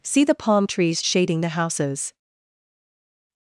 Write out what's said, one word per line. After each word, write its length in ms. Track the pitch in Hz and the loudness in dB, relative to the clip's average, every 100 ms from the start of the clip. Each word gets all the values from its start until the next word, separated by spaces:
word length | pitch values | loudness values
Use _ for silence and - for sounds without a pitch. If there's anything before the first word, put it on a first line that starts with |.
See 200 | - 277 | 0 0
the 120 | 285 | 2
palm 300 | 302 - 208 | 0 2 2
trees 380 | 196 - 170 165 | 2 0 0 0
shading 380 | - 185 180 165 | 0 0 2 0
the 100 | 170 | -2
houses. 640 | 160 165 - 143 135 - _ _ _ _ _ _ _ _ _ _ _ _ _ | -4 -4 -2 -2 -2 -8 _ _ _ _ _ _ _ _ _ _ _ _ _